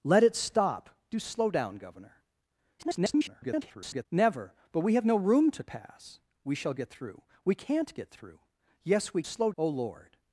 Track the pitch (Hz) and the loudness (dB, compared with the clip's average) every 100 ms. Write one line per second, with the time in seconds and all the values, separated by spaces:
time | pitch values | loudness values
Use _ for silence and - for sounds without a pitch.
0 | 139 196 226 - - 226 196 113 - _ | 6 6 6 4 -2 2 2 -2 -10 _
1 | _ 226 - - 220 170 110 98 92 92 | _ -8 -6 -4 0 0 -4 -8 -16 -18
2 | 101 _ _ _ _ _ _ _ 311 - | -20 _ _ _ _ _ _ _ -6 -2
3 | 196 302 - - 240 311 - - 90 135 | 2 2 -2 -6 -4 -4 -6 -14 -8 -8
4 | - 170 226 139 98 _ _ 165 190 233 | -2 2 2 2 -12 _ _ -2 2 2
5 | 226 220 190 262 311 - - 113 101 - | 2 2 4 4 4 0 -12 -12 -14 -20
6 | - - _ _ 139 143 156 131 120 - | -20 -20 _ _ -6 -4 -4 -4 -8 -10
7 | 120 - _ _ 180 196 - 311 311 - | -14 -14 _ _ -2 -2 0 -2 -2 -8
8 | - - 98 78 _ _ _ _ 160 202 | -14 -16 -20 -20 _ _ _ _ 0 0
9 | - 180 147 - 220 185 160 139 117 76 | 2 -4 -4 -2 -2 0 -2 -2 -6 -8
10 | - _ _ | -20 _ _